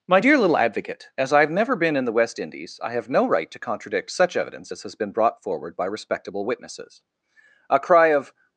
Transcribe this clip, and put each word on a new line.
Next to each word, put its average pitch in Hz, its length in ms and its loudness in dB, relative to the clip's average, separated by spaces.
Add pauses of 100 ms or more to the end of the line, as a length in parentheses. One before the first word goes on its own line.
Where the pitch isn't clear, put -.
"My 185 120 6
dear 269 200 6
little 180 180 4
advocate, - 600 -2
as 131 160 0
I 147 80 6
have 151 80 2
never 226 260 0
been 160 200 0
in 131 100 0
the 117 60 -2
West 117 280 0
Indies, 98 420 -12
I 117 120 -6
have 113 160 -6
no 202 180 2
right 82 220 -2
to - 100 -18
contradict 104 500 -6
such - 260 0
evidence 80 360 -6
as - 140 -12
has 104 100 -12
been 104 180 -4
brought 110 300 0
forward 85 340 -6
by 87 100 -4
respectable 98 600 -8
witnesses." - 560 -10 (680)
A 135 120 2
cry 165 280 6
of 143 240 2 (240)